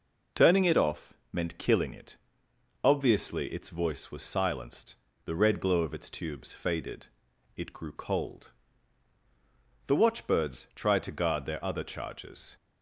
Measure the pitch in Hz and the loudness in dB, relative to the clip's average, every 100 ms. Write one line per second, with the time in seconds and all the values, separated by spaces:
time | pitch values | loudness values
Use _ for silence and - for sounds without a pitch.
0 | _ _ _ - 143 190 185 147 78 76 | _ _ _ 6 6 8 4 4 2 0
1 | - - _ 85 85 - - 107 73 55 | -14 -20 _ -4 -2 -2 2 2 2 -6
2 | - - _ _ _ _ _ _ 131 147 | -16 -18 _ _ _ _ _ _ 2 4
3 | 131 104 - 82 71 87 - 82 85 73 | 4 4 2 -4 -4 -6 -8 -2 -2 -2
4 | - 71 - 98 92 69 58 - - - | -8 -8 -4 0 0 -2 -8 -12 -14 -18
5 | _ _ - 82 107 95 95 90 80 78 | _ _ -6 2 4 4 2 2 2 -4
6 | - - 82 69 - - 90 85 62 57 | -10 -6 -6 -6 -10 -6 -2 -2 -4 -12
7 | - _ _ _ _ - 87 - 78 - | -16 _ _ _ _ -10 -10 -8 -10 -10
8 | - 95 67 50 - _ _ _ _ _ | -2 -2 -2 -10 -20 _ _ _ _ _
9 | _ _ _ _ _ _ _ _ - 147 | _ _ _ _ _ _ _ _ -2 4
10 | 226 220 - 90 78 64 - - 107 101 | 4 2 0 2 2 -6 -14 -2 2 2
11 | 98 76 85 76 71 78 95 87 - - | 0 0 0 0 -2 -4 -4 -4 -6 -8
12 | 53 52 - - - - _ _ | -8 -10 -14 -12 -12 -14 _ _